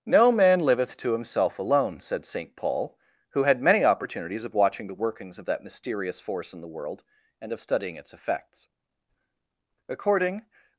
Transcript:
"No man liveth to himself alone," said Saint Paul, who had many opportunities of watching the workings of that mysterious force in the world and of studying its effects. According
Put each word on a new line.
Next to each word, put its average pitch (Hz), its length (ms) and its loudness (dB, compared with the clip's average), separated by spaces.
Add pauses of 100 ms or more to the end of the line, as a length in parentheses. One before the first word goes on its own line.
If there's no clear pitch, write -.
"No 220 260 6
man 185 280 6
liveth 127 380 2
to 123 160 -2
himself 113 460 -2
alone," 113 400 0
said - 260 -6
Saint 82 300 -10
Paul, - 420 -4 (360)
who 139 100 2
had 131 180 4
many 175 240 4
opportunities 101 580 0
of 107 120 -10
watching 101 320 2
the 95 80 -8
workings 101 420 -6
of 95 80 -14
that 87 180 -4
mysterious 95 560 -6
force 92 340 -8
in 87 80 -14
the 85 60 -12
world 80 360 -8 (360)
and 113 120 -10
of 113 100 -8
studying 98 360 -4
its 73 180 -16
effects. - 560 -8 (1200)
According 190 560 -2 (340)